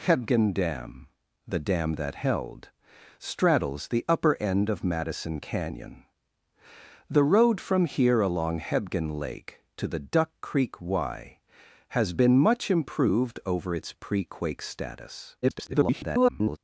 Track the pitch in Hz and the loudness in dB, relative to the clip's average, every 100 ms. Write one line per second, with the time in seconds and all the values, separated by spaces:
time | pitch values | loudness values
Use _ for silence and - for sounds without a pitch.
0 | - 151 110 120 107 92 87 69 60 64 | 2 0 2 2 4 2 -2 -4 -10 -14
1 | - _ _ _ - 87 78 87 80 76 | -20 _ _ _ -6 -4 0 0 0 -2
2 | 71 - 135 92 60 57 - _ _ - | -4 -4 -2 -2 -4 -12 -20 _ _ -20
3 | - _ - - 180 143 73 73 - 120 | -20 _ -14 0 2 4 0 -4 -2 -2
4 | - 165 156 - 101 95 98 101 92 82 | 0 2 2 2 0 2 2 0 0 0
5 | 82 78 80 80 - 104 82 60 55 65 | -2 -4 -6 -6 -4 -4 -4 -8 -12 -16
6 | _ _ _ _ _ _ - - - - | _ _ _ _ _ _ -20 -20 -20 -20
7 | _ 147 143 202 240 202 - 185 170 - | _ 2 4 4 4 2 0 2 2 2
8 | 123 120 98 87 82 82 - 139 98 90 | 4 4 2 2 0 -2 -2 -4 -2 -2
9 | 78 76 69 53 - - _ - 90 80 | -2 -4 -6 -8 -14 -20 _ -8 -6 -4
10 | 71 160 160 _ - 139 131 - 87 92 | 0 0 0 _ -4 0 -2 -4 -2 -2
11 | 69 55 - _ _ _ - _ _ 127 | -2 -6 -14 _ _ _ -20 _ _ -2
12 | 98 85 123 127 180 240 - 175 139 - | 0 4 6 6 6 2 2 0 0 0
13 | 117 104 123 - - 90 92 85 - - | 2 2 0 -4 -4 -2 -2 -4 -6 -16
14 | - 101 90 - 82 - - - 65 58 | -4 -2 -2 -4 -4 -4 -10 -8 -10 -10
15 | 57 - - _ 127 - - 147 143 - | -16 -16 -18 _ -2 -2 -2 0 2 0
16 | - 190 247 - 107 76 | -2 2 2 2 -4 -2